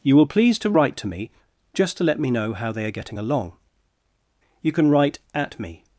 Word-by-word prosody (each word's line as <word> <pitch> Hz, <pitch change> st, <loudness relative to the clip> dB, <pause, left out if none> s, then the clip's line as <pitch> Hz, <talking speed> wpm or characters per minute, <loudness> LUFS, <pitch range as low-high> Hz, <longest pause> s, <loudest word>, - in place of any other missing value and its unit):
You 135 Hz, -1 st, +5 dB
will 150 Hz, +1 st, +9 dB
please 225 Hz, +4 st, +3 dB
to 215 Hz, -, -1 dB
write 155 Hz, -9 st, +3 dB
to -, -, -7 dB
me 100 Hz, +4 st, -9 dB, 0.4 s
just 185 Hz, -1 st, 0 dB
to -, -, -2 dB
let 155 Hz, -3 st, +2 dB
me 140 Hz, -4 st, -1 dB
know 115 Hz, -2 st, -1 dB
how 115 Hz, 0 st, -5 dB
they 110 Hz, -1 st, -5 dB
are 110 Hz, -, -4 dB
getting 105 Hz, +1 st, -10 dB
along. 110 Hz, -, -3 dB, 1.1 s
You 155 Hz, -, 0 dB
can 150 Hz, -1 st, +3 dB
write 145 Hz, 0 st, +3 dB
at 145 Hz, -1 st, -4 dB
me. 85 Hz, -1 st, -12 dB
145 Hz, 220 wpm, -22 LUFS, 110-155 Hz, 1.1 s, will